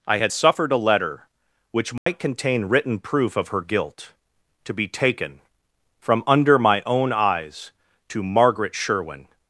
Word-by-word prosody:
I 105 - +2
had 110 +1 0
suffered 160 -1 +2
a 135 - +3
letter, 110 -3 0 0.4
which 115 +1 -3
might 170 +8 -5
contain 130 -6 -2
written 125 -2 0
proof 120 -3 -2
of - - -2
her - - -3
guilt, - - -5 0.5
to - - -7
be 105 -2 -3
taken, 120 - -2 0.6
from 115 -1 0
under 140 0 +6
my 105 -4 +3
own 130 +1 0
eyes, 90 -8 -2 0.4
to 110 - -6
Margaret 110 +3 +2
Sherwin! 70 -4 -4
115 Hz, 150 wpm, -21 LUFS, 105-130 Hz, 0.6 s, under